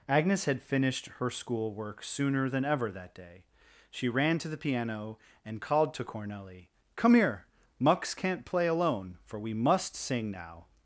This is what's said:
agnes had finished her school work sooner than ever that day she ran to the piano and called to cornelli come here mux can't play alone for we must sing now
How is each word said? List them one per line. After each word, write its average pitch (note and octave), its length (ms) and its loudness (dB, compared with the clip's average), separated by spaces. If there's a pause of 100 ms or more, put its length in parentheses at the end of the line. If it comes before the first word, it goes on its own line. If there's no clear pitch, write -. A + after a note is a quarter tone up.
agnes D#3+ 360 4
had C3+ 160 0
finished C3+ 460 0 (120)
her B2 100 0
school A2 440 -4
work G#2 300 -10
sooner C#3 460 0
than C3 160 -2
ever C3+ 260 0
that F2+ 220 -14
day F2+ 300 -18 (460)
she - 200 -2
ran D3 300 2
to - 80 -6
the D#3 100 -6
piano A2+ 600 -4 (280)
and A2 160 -8
called D3+ 340 2
to - 80 -6
cornelli G2+ 640 -10 (280)
come A#3 180 6
here F3+ 320 4 (340)
mux D#3+ 340 4
can't F#3 320 -4
play F3 220 0
alone C#3+ 580 0
for G#2+ 140 -8
we A2 140 -4
must C3+ 420 2
sing A2+ 360 -2
now E2+ 340 -12 (200)